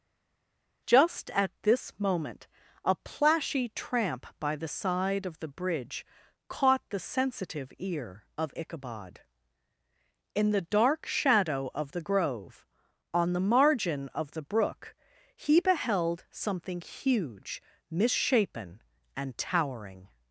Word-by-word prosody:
Just 280 +8 +5
at 195 -2 +1
this 225 +4 +2
moment 190 -6 -2 0.4
a - - +3
plashy 295 -6 +1
tramp 195 - -2
by 150 0 -1
the 160 +2 -6
side 190 +4 -1
of 165 -4 -7
the 160 - -6
bridge 150 -4 -4 0.4
caught 265 -1 +4
the 200 - -3
sensitive 190 - -3
ear 140 - -6
of 160 -2 -2
Ichabod. 125 - -9 1.1
In 210 0 +3
the 200 -2 +2
dark 225 - +2
shadow 195 - +3
of 145 -1 -4
the 175 - -4
grove, 155 - -2 0.5
on 175 +1 +2
the 180 - 0
margin 200 - +3
of 155 -2 -5
the 160 - -6
brook, 215 +10 -1 0.4
he 305 +3 +5
beheld 200 - +1
something 180 -3 -4
huge, 180 - -2 0.3
misshapen 175 - +1 0.3
and 135 -3 -6
towering. 110 - -2
180 Hz, 115 wpm, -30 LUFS, 145-225 Hz, 1.1 s, Just